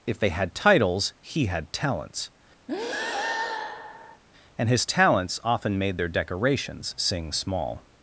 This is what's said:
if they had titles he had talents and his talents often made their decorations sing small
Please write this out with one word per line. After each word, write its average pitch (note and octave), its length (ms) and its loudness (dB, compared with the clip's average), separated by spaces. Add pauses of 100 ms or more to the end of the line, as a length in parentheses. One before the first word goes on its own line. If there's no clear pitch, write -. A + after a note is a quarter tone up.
if A2+ 120 -2
they G#2+ 100 4
had F2+ 260 -2
titles G#2 640 4
he - 240 -2
had E2+ 280 -4
talents F2+ 560 -4 (2250)
and A2+ 100 2
his A#2+ 160 4
talents B2+ 580 4
often A2+ 360 0
made F#2+ 200 0
their F2 120 0
decorations F2+ 880 -2
sing D#2+ 340 -2
small D2 520 -4 (200)